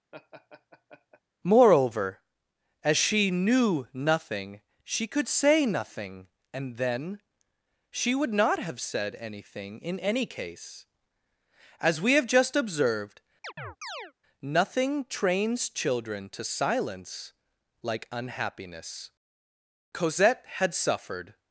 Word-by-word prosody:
Moreover, 130 Hz, -, +6 dB, 0.6 s
as 150 Hz, 0 st, +4 dB
she 210 Hz, -3 st, +4 dB
knew 190 Hz, -, +2 dB
nothing, 120 Hz, -9 st, -2 dB, 0.2 s
she 225 Hz, -, -2 dB
could 290 Hz, +6 st, -2 dB
say 290 Hz, 0 st, +5 dB
nothing, 95 Hz, -, -6 dB, 0.2 s
and 130 Hz, -3 st, -8 dB
then, 130 Hz, +11 st, -4 dB, 0.7 s
she 245 Hz, +1 st, 0 dB
would 280 Hz, -4 st, -1 dB
not 210 Hz, +2 st, +3 dB
have 125 Hz, -8 st, -7 dB
said 105 Hz, -3 st, -4 dB
anything 105 Hz, -1 st, -12 dB
in 180 Hz, +3 st, -6 dB
any 210 Hz, +7 st, -1 dB
case. 85 Hz, -, -12 dB, 0.9 s
As 165 Hz, -1 st, +2 dB
we 240 Hz, +7 st, +4 dB
have 300 Hz, -4 st, +5 dB
just 255 Hz, +3 st, +4 dB
observed, 145 Hz, -, -1 dB, 1.2 s
nothing 255 Hz, -, 0 dB
trains 215 Hz, +7 st, 0 dB
children 110 Hz, -5 st, -4 dB
to -, -, -10 dB
silence 95 Hz, -1 st, -3 dB, 0.5 s
like 115 Hz, -1 st, -6 dB
unhappiness. 105 Hz, -8 st, -8 dB, 0.8 s
Cosette 175 Hz, -, +3 dB
had 190 Hz, -3 st, -2 dB
suffered -, -, -2 dB
160 Hz, 100 wpm, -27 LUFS, -, 1.2 s, Moreover